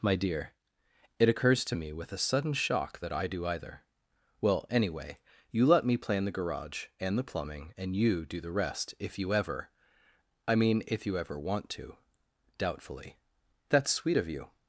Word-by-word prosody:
"My 100 -2 +4
dear, 90 -3 -2 0.7
it 115 - +8
occurs 125 +2 +5
to - - -1
me 80 -2 -6
with 80 +4 -9
a 95 - -7
sudden 140 +9 +2
shock 140 - 0
that - - -6
I - - -1
do 85 -2 -5
either!" 85 -2 -5 0.6
"Well - - +3
anyway 105 -10 0 0.3
you 115 +2 +4
let 170 +1 +7
me 125 -1 +3
plan 100 -4 -1
the 100 - -2
garage 85 -3 -5
and 95 +3 -1
the 125 - +1
plumbing, 75 - -8
and 95 0 -4
you 100 -6 +2
do 85 +4 -7
the 85 0 -8
rest, - - -2
if - - -7
you 95 +1 -1
ever 105 -5 -1 0.8
I 115 - +4
mean 110 0 +4
if 110 -1 -3
you 100 -3 -1
ever 80 -3 -5
want 95 +8 -4
to." - - -9 0.6
Doubtfully, - - -6 0.5
"That's 140 -1 +6
sweet 165 +1 +3
of 85 - +2
you." 75 -4 -8
95 Hz, 185 wpm, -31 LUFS, 85-115 Hz, 0.8 s, it